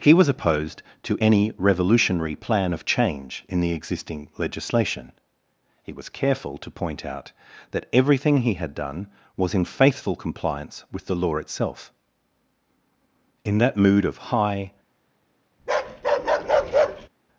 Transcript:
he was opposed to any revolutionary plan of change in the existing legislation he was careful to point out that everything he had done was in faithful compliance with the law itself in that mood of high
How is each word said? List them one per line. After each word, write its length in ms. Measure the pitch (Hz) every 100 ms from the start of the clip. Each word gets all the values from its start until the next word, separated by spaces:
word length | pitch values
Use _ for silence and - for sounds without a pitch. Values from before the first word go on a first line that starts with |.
he 140 | 147
was 120 | 170 147
opposed 540 | 131 - 78 78 - - _
to 160 | - 104
any 320 | 110 104 107 -
revolutionary 760 | 98 92 90 113 - 90 80
plan 360 | 78 - 107 92
of 140 | 82
change 580 | - - 113 73 67 - _
in 100 | 90
the 140 | 85
existing 560 | 82 - 87 - 78 73 -
legislation 760 | 82 - - 117 104 - 64 _ _ _ _ _ _ _
he 80 | -
was 260 | 69 - -
careful 400 | 135 131 78 69
to 220 | - -
point 240 | 85 78
out 280 | 73 69 - _ - - -
that 180 | 95 -
everything 500 | 123 135 135 151 143
he 120 | 120
had 220 | 85 80 71
done 320 | 69 76 101 _ _ -
was 200 | 92 98
in 100 | 90
faithful 500 | - 135 131 - 90
compliance 680 | 80 - 80 73 73 - _
with 140 | 92 -
the 100 | 90
law 220 | 87 78
itself 540 | 78 - 107 - - _ _ _ _ _ _ _ _ _ _ _ _ _ _ _
in 140 | 107 104
that 180 | 123 104
mood 300 | 98 101 82
of 120 | - -
high 440 | 120 104 101 98 _ _ _ _ _ _ _ _ _ - - - - - - - - - 554 - 523 605 - - _ _